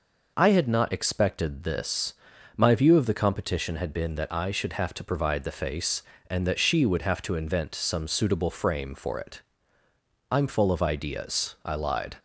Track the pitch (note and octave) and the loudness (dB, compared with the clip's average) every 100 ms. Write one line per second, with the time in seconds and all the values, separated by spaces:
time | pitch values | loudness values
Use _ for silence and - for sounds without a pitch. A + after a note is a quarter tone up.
0 | _ _ _ - F#3+ F#3+ C3 A2+ A2+ F#2+ | _ _ _ 4 6 6 4 2 2 0
1 | - - G2 - D#2+ C#2 E2 D2+ - - | -4 2 2 2 -4 -2 -4 -4 -4 -6
2 | - - - - - - A2+ A#2 C#3+ E3+ | -6 -10 -20 -20 -14 2 4 6 6 6
3 | B2 - G#2 F#2+ - F2+ - D#2+ E2+ D#2 | 4 2 2 0 -4 -4 -4 -4 -4 -2
4 | E2 D#2 D2+ E2+ F#2 G2+ G2 - F2+ - | -4 -4 -4 -4 -4 -4 -4 -4 -4 -6
5 | - E2 D#2 D2 D2 - C#2 D#2 - - | -6 -2 0 -2 -4 -6 -6 -4 -4 -6
6 | - - _ F#2 F2+ F2+ - E3+ A#2+ F2 | -8 -20 _ -2 0 0 2 2 2 2
7 | F#2+ F2+ - E2+ E2 F2+ D2+ - - E2+ | 0 -2 -2 -4 0 -2 -2 -6 -4 -4
8 | D#2+ - G#2 F2+ E2+ - G2 D2 C2+ C#2 | -4 -2 0 0 -2 0 -2 -2 -6 -8
9 | - A#1 - - _ _ _ _ _ _ | -6 -6 -8 -16 _ _ _ _ _ _
10 | _ _ _ C3+ C#3 - G2+ F2 D#2+ D2+ | _ _ _ 0 2 2 2 2 0 0
11 | D2 - - - - - - D2+ D2 A#1+ | -4 -6 -6 -6 -6 -8 -6 -4 -2 -4
12 | - - | -6 -12